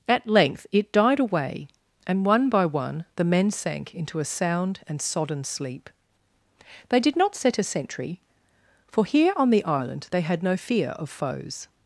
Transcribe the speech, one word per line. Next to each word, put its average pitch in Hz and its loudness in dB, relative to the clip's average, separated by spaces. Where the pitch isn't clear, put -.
At 240 0
length 190 4
it 208 2
died 240 4
away, 160 -2
and 190 0
one 233 4
by 202 4
one 143 -4
the 180 0
men 180 2
sank 151 -8
into 165 -6
a 147 -2
sound 180 -2
and 151 -6
sodden 151 -4
sleep. 135 -10
They 247 4
did 285 2
not 392 2
set - 0
a 208 0
sentry, 147 -6
for 220 0
here 320 4
on 269 2
the 214 4
island 139 -4
they 180 0
had 170 -2
no 185 0
fear 190 -2
of - -10
foes. - -8